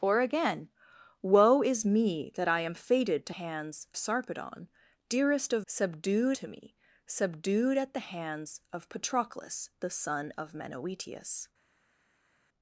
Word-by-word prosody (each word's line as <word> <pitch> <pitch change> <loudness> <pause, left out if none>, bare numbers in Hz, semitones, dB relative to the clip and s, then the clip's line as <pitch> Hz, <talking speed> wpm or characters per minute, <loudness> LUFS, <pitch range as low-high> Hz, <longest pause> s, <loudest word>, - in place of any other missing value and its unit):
Or 200 +4 +4
again: 295 +7 +1 0.5
Woe 205 +7 +8
is 245 -4 +2
me 200 - +2
that 180 -1 -1
I 165 0 +4
am 165 0 -3
fated 250 +8 +1
to 180 - -7
hands 155 -3 -6
Sarpedon, 225 +7 -3 0.4
dearest 275 +1 +2
of 220 -4 +1
subdued 200 +10 +1
to 270 - -4
me, - - -18 0.3
subdued 200 - +1
at 270 0 -2
the 265 -5 -5
hands 160 -3 -6
of 175 -1 -11
Patroclus 240 +1 -3
the 180 - -4
son 150 -4 -2
of 155 0 -9
Menoetius. 180 +4 -5
195 Hz, 130 wpm, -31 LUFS, 165-245 Hz, 0.5 s, Woe